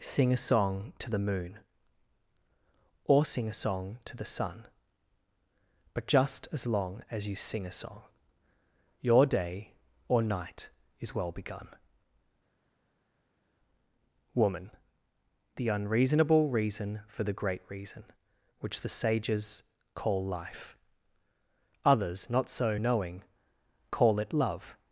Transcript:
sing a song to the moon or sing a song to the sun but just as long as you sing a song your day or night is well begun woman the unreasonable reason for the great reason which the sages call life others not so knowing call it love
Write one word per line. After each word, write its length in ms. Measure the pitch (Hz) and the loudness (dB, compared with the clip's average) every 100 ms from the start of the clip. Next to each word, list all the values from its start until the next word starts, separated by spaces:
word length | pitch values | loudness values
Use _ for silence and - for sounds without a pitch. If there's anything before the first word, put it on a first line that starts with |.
sing 300 | - - 127 | -2 2 4
a 40 | 123 | 2
song 560 | - 117 98 95 104 - | 4 4 4 0 -6 -8
to 120 | 120 | -4
the 80 | 104 | -2
moon 400 | 101 95 87 104 _ _ _ _ _ _ _ _ _ _ _ _ _ _ | 0 -2 -4 -12 _ _ _ _ _ _ _ _ _ _ _ _ _ _
or 200 | - 143 | 4 4
sing 240 | 151 - 110 | 6 0 0
a 40 | |
song 460 | 107 110 95 92 120 | 0 0 -2 -6 -10
to 120 | - 113 | -12 -4
the 80 | |
sun 420 | 107 - 98 92 - _ _ _ _ _ _ _ _ _ _ _ _ | 0 0 -2 -6 -20 _ _ _ _ _ _ _ _ _ _ _ _
but 140 | - - | -10 2
just 400 | 143 139 - - | 4 4 0 -2
as 160 | 143 120 | -4 0
long 340 | 107 92 101 - | 0 -2 -6 -8
as 160 | 110 101 | -6 -4
you 80 | |
sing 320 | 98 - 110 90 | -2 0 -2 -2
a 60 | |
song 300 | - - 104 - _ _ _ _ _ _ _ _ _ | -4 -4 -12 -20 _ _ _ _ _ _ _ _ _
your 260 | 123 117 139 | 4 6 6
day 460 | 107 87 92 104 _ _ _ _ | 2 -2 -8 -12 _ _ _ _
or 140 | 123 | 0
night 480 | 110 95 82 - - _ _ _ | 2 -2 -4 -12 -16 _ _ _
is 160 | 107 | -6
well 160 | 110 87 | -4 -4
begun 380 | 92 - 95 - - _ _ _ _ _ _ _ _ _ _ _ _ _ _ _ _ _ _ _ _ _ _ _ _ _ | -8 -12 -12 -14 -20 _ _ _ _ _ _ _ _ _ _ _ _ _ _ _ _ _ _ _ _ _ _ _ _ _
woman 380 | 123 104 90 90 - _ _ _ _ _ _ _ | 2 2 0 -10 -20 _ _ _ _ _ _ _
the 140 | - 117 | -6 -2
unreasonable 800 | 104 101 113 127 151 151 156 151 | -2 0 2 4 4 4 4 4
reason 540 | 120 107 104 101 107 - | 0 0 -2 -6 -8 -10
for 160 | - | -4
the 100 | 104 | -4
great 280 | 98 101 92 - | -2 -4 -4 -8
reason 340 | 98 98 - - _ _ _ _ _ | -10 -10 -12 -18 _ _ _ _ _
which 220 | 110 - | -8 -6
the 80 | 113 | 0
sages 720 | - 117 113 107 107 104 - _ _ _ | 2 2 2 0 -2 0 -4 _ _ _
call 300 | - 113 95 | -4 -2 0
life 520 | 95 87 82 - - - _ _ _ _ _ _ _ _ _ _ | -2 -6 -8 -14 -16 -18 _ _ _ _ _ _ _ _ _ _
others 440 | 147 127 92 87 - | 4 4 2 -4 0
not 200 | 120 123 | -2 0
so 280 | - 117 | 0 0
knowing 480 | 104 117 117 87 92 - _ _ _ _ _ _ | 0 0 0 -2 -8 -18 _ _ _ _ _ _
call 280 | - 117 104 | 2 4 4
it 140 | 110 | -2
love 440 | 151 117 85 - - _ | 0 -2 -4 -12 -20 _